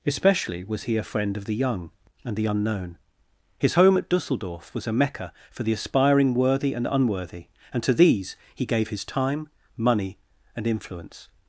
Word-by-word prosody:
Especially 145 Hz, -, +2 dB
was 105 Hz, +2 st, -5 dB
he 115 Hz, -1 st, -1 dB
a 110 Hz, -, -1 dB
friend 105 Hz, -2 st, -3 dB
of 100 Hz, -, -8 dB
the 110 Hz, -, -2 dB
young 115 Hz, -9 st, -2 dB, 0.3 s
and 115 Hz, -, -5 dB
the 110 Hz, +1 st, -1 dB
unknown. 105 Hz, -4 st, -2 dB, 0.6 s
His -, -, +1 dB
home 185 Hz, +2 st, +7 dB
at 185 Hz, -, -1 dB
Dusseldorf 110 Hz, -, -3 dB
was -, -, -5 dB
a 110 Hz, -, -1 dB
Mecca 140 Hz, +4 st, 0 dB, 0.2 s
for -, -, -6 dB
the 110 Hz, -, +1 dB
aspiring 135 Hz, +3 st, +3 dB
worthy 135 Hz, +2 st, +2 dB
and 120 Hz, 0 st, -3 dB
unworthy 95 Hz, -10 st, -1 dB, 0.3 s
and 120 Hz, -, -1 dB
to 130 Hz, -, +3 dB
these 115 Hz, -, +4 dB, 0.2 s
he -, -, -3 dB
gave 110 Hz, -2 st, 0 dB
his 105 Hz, -2 st, -5 dB
time, 140 Hz, +3 st, -2 dB, 0.3 s
money 110 Hz, -5 st, +1 dB, 0.4 s
and -, -, -6 dB
influence. 95 Hz, -7 st, -6 dB
115 Hz, 180 wpm, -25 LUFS, 100-135 Hz, 0.6 s, home